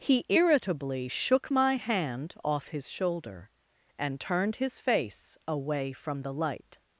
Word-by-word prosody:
He 260 -3 +4
irritably 165 - +3
shook 260 - +3
my 265 0 +5
hand 175 - -2
off 150 -1 -1
his 145 -3 -6
shoulder, 165 - -4 0.5
and 140 -1 -3
turned 190 +6 0
his 265 -1 -2
face 145 - -1
away 145 -3 -2
from 145 +1 -6
the 135 0 -6
light. 155 -1 -4
155 Hz, 135 wpm, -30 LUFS, 135-230 Hz, 0.5 s, my